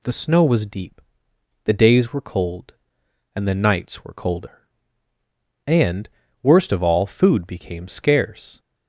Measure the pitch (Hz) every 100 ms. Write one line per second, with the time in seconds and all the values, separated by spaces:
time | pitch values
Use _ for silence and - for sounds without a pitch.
0 | - - - 170 160 117 104 98 90 _
1 | _ _ _ _ _ _ - 98 113 123
2 | 120 143 - 101 90 90 - _ _ _
3 | _ _ _ 101 98 95 104 95 - -
4 | - - 92 87 - _ _ _ _ _
5 | _ _ _ _ _ _ - 170 101 90
6 | 107 _ _ _ 127 175 - 90 87 85
7 | 98 - 196 120 87 90 - 85 90 -
8 | - 143 - - - - _ _